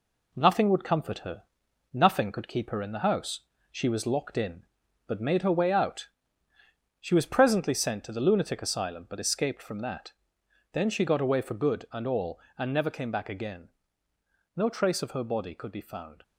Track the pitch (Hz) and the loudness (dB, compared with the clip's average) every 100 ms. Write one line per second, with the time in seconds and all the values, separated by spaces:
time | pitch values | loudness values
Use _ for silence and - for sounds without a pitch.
0 | _ _ _ - 160 185 208 185 - 160 | _ _ _ 4 4 6 4 4 4 0
1 | 123 107 92 85 _ _ _ _ _ 123 | 0 -8 -8 -10 _ _ _ _ _ 4
2 | 180 - 107 120 - 123 110 107 101 110 | 4 4 -2 -4 -4 -4 -4 -6 -4 0
3 | 202 139 - - _ _ _ - 127 113 | 0 0 -4 -12 _ _ _ -2 0 0
4 | 120 139 - 127 101 87 _ _ _ _ | 0 -2 -2 -4 -4 -8 _ _ _ _
5 | - 104 120 180 190 170 175 196 104 - | -8 -4 0 0 2 2 4 2 0 -4
6 | - _ _ _ _ _ _ _ _ _ | -18 _ _ _ _ _ _ _ _ _
7 | - 175 - - 262 208 160 127 - 104 | 2 2 4 6 6 6 0 -2 -2 -4
8 | - 110 143 214 156 120 - 123 90 85 | -6 0 4 4 2 -4 -4 -2 -4 -6
9 | 92 101 98 - 143 - - 107 120 85 | -10 -6 -4 0 -2 -4 -10 -8 -8 -8
10 | - _ _ _ _ _ _ 147 214 - | -14 _ _ _ _ _ _ -2 -2 0
11 | 165 147 131 135 - 107 143 107 - 117 | 0 2 2 0 -2 0 0 0 -6 -6
12 | 120 123 85 80 - - 127 143 151 - | -2 -2 -4 -10 -18 -6 -2 -2 -2 -4
13 | 123 107 - 95 107 90 82 _ _ _ | -4 -4 -6 -8 -8 -10 -18 _ _ _
14 | _ _ _ _ _ - 226 - 196 175 | _ _ _ _ _ -2 -2 2 0 0
15 | 143 135 117 113 90 82 113 101 - 95 | -4 -6 -2 -4 -4 -10 -10 -10 -10 -12
16 | 80 76 - | -14 -18 -20